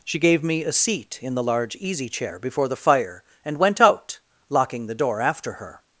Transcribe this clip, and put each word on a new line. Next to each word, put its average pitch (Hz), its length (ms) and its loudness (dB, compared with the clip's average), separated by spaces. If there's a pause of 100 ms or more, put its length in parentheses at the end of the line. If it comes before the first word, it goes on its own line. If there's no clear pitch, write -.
She - 160 -6
gave 165 240 4
me 160 200 -2
a 156 80 -2
seat - 500 -2
in 127 140 -6
the 123 80 -2
large 117 320 -2
easy 170 340 -6
chair 90 300 -8
before 127 280 -2
the 123 80 -2
fire, 113 480 2 (220)
and 151 120 -4
went 202 220 2
out, - 400 4 (300)
locking 127 380 0
the 113 80 -8
door 113 260 -2
after 127 320 -2
her. - 280 -16 (200)